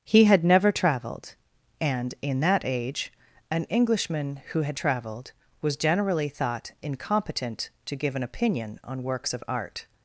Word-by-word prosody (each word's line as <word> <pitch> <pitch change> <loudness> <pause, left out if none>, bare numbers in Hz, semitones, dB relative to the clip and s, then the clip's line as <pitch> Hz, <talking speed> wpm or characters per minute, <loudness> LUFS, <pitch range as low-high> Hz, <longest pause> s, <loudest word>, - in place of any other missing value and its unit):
He 220 0 +8
had 200 -5 +7
never 185 +4 +7
travelled; 155 -10 -1 0.4
and, 125 -5 -1
in 135 -2 -1
that 190 +6 +3
age, 130 +1 -3 0.4
an 165 +1 -1
Englishman 170 - 0
who 160 - +1
had 150 -1 -3
travelled 125 -6 -3 0.3
was 150 -2 0
generally 160 0 +2
thought 120 -5 -4
incompetent 145 - -3 0.2
to 145 - -5
give 140 -1 -2
an 135 - -2
opinion 120 - -2
on 130 0 -7
works 130 -1 -2
of - - -6
art. - - -5
145 Hz, 150 wpm, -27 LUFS, 130-180 Hz, 0.4 s, He